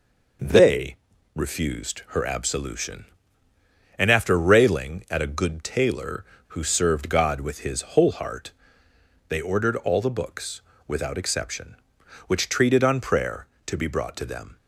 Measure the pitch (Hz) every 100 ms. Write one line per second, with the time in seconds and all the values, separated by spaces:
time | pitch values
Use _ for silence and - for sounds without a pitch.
0 | _ _ _ _ 69 170 160 64 67 -
1 | _ _ _ 76 73 - 78 58 - -
2 | - - 64 65 - 71 69 57 - 50
3 | - _ _ _ _ _ _ _ _ -
4 | 98 117 - 90 82 110 123 76 67 85
5 | - 80 76 73 87 80 - - 131 67
6 | - - - - _ - 76 - 87 78
7 | 78 82 80 71 71 - 82 65 - -
8 | 170 - 113 60 - _ _ _ _ _
9 | _ _ _ 80 82 101 113 117 - 90
10 | 127 120 - - - - _ _ - 73
11 | 71 71 - - - - - - _ _
12 | _ - - 123 - - 127 127 131 135
13 | - 80 62 53 - _ - 73 80 78
14 | 60 - 64 60 50 -